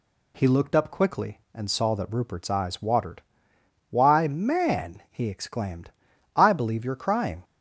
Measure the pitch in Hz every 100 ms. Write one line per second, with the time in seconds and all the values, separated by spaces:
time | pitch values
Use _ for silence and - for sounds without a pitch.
0 | _ _ _ - 131 131 139 156 156 -
1 | 190 - 104 - _ - 104 - 110 104
2 | 92 117 117 90 - 98 90 - 107 117
3 | 90 85 _ _ _ _ _ _ _ 117
4 | 139 151 160 147 220 339 339 113 85 85
5 | _ - 117 92 - 120 98 87 - _
6 | _ _ _ - 196 170 113 113 120 131
7 | - 220 143 85 - _